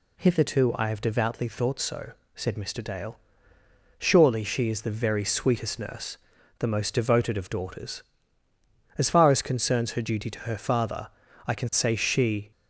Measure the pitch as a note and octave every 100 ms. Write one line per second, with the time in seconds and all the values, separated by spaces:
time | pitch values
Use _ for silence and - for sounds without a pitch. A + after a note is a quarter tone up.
0 | _ _ F3+ F3 D3 C#3 B2+ - A2 G#2+
1 | A#2 A2+ A2+ - A#2+ - B2 C#3 - -
2 | - - _ - A#2+ G#2 G2 - A2 F#2+
3 | G#2 - _ _ _ _ _ _ _ _
4 | - F3+ D3 A2+ G#2 - A2+ A2 A#2 G#2+
5 | A2+ G#2+ G2+ - C3 A#2 A2+ - G#2 -
6 | - - _ _ _ _ A#2 G#2+ G#2 -
7 | A2+ A#2+ A#2+ G2+ - G2+ F2+ - - -
8 | _ _ _ _ _ _ _ _ _ -
9 | C#3 E3+ D#3 C3+ - B2+ - B2 A2+ -
10 | A2+ A2 A2 - - G#2+ - A#2+ A2 -
11 | - _ _ - - A2+ A#2+ - A#2+ A2+
12 | - - A#2+ G#2+ G2+ _